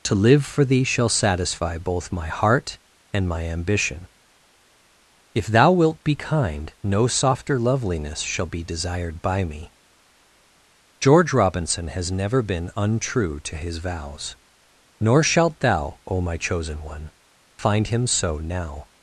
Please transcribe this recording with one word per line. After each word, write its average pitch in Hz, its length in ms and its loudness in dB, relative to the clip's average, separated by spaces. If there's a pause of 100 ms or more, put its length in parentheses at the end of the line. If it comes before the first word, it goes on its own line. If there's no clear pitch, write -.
To - 120 0
live 127 300 6
for - 200 2
thee 131 180 2
shall 123 260 0
satisfy 87 680 0
both 90 340 -4
my 85 160 -6
heart 110 520 0 (340)
and 98 140 0
my 82 180 -4
ambition. 85 640 -2 (1300)
If 110 140 -2
thou 117 240 6
wilt 160 320 2
be 151 120 2
kind, 78 680 -4
no 101 240 2
softer 135 520 0
loveliness 95 640 0
shall - 260 -4
be 85 160 -6
desired 85 580 -6
by 95 220 0
me. 80 300 -8 (1300)
George 147 320 6
Robinson 90 560 0
has 87 220 -6
never 101 300 0
been 92 340 -4
untrue 104 680 -2
to - 140 -10
his 82 220 -6
vows, 80 600 -10 (600)
nor 120 240 6
shalt 165 360 2
thou, 82 480 0
O 92 140 0
my 87 160 -2
chosen 80 460 -4
one, 76 280 -12 (460)
find 107 320 2
him 120 180 0
so 82 320 0
now. 80 500 -6 (140)